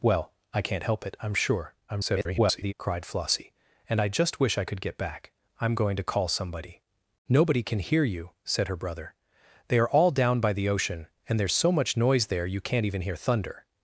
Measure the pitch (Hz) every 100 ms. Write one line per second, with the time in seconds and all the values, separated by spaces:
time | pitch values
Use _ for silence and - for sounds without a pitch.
0 | 117 90 78 _ _ 107 - 92 - 110
1 | 98 - 107 101 - 101 - _ _ 104
2 | - 95 - 90 104 - 101 - - 87
3 | - 92 80 - - _ _ _ - 110
4 | 104 101 170 - 123 - 95 95 92 -
5 | 90 80 - _ _ _ 113 113 104 98
6 | - 104 90 - 90 85 - - _ _
7 | _ _ - 127 165 127 110 107 87 160
8 | 139 87 85 _ - - 95 90 90 82
9 | 80 _ _ _ _ - _ 120 117 143
10 | 175 135 123 123 107 101 98 101 - 85
11 | 78 _ - 113 98 - 170 175 123 113
12 | 120 135 - 90 90 95 - 123 107 95
13 | 90 85 - 120 85 - _ _